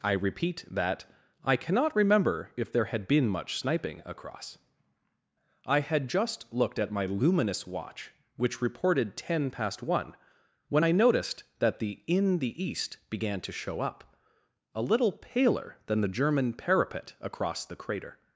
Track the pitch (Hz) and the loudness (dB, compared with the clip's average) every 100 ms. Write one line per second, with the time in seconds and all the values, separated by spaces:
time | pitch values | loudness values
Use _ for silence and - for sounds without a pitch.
0 | 104 98 95 - 175 170 - 95 90 92 | 2 2 0 0 -4 -4 -6 -2 0 -2
1 | - _ _ _ 131 131 - 202 311 214 | -8 _ _ _ -2 0 2 0 2 2
2 | 202 208 135 82 87 - 113 120 107 113 | 4 4 4 0 -6 -6 -2 0 0 -2
3 | 95 147 120 90 - - 131 165 80 80 | 2 2 4 0 -4 -6 -2 -2 -4 -8
4 | - - - - - - _ _ _ _ | -12 -12 -12 -14 -16 -18 _ _ _ _
5 | _ _ _ _ _ _ - 143 139 156 | _ _ _ _ _ _ 0 0 2 -2
6 | 127 185 233 - - 120 117 - 101 104 | 0 0 -2 -6 -8 0 0 0 -2 0
7 | 95 101 139 185 110 90 - 90 - - | 0 2 2 4 0 -2 -6 -8 -8 -14
8 | - _ _ - 120 - 120 - 185 156 | -18 _ _ -2 -2 0 -4 0 2 2
9 | 107 - - 165 139 123 104 - 127 165 | 0 -4 -2 -2 0 -2 -4 -4 -2 -2
10 | 78 - _ _ _ _ _ 147 165 180 | -2 -14 _ _ _ _ _ 2 4 6
11 | 240 208 - - - _ 113 - 107 101 | 6 4 0 -10 -14 _ 0 2 -4 -4
12 | - 180 196 180 127 - 190 - - - | 0 2 2 2 0 -2 -4 -4 -8 -10
13 | _ 107 107 98 - 90 - 85 131 - | _ -4 -2 -2 -6 -8 -6 -4 -4 -6
14 | - _ _ _ _ _ _ 110 131 233 | -20 _ _ _ _ _ _ -4 2 4
15 | 226 - - 247 262 90 - - - 110 | 2 0 -4 2 4 2 -4 -16 0 2
16 | 101 95 147 147 123 117 - 185 - - | 2 2 2 2 0 -2 0 2 2 -4
17 | - - - - 87 85 - 85 - 101 | -10 -10 -10 -4 -4 -4 -10 -12 -6 -6
18 | 71 - _ | -8 -18 _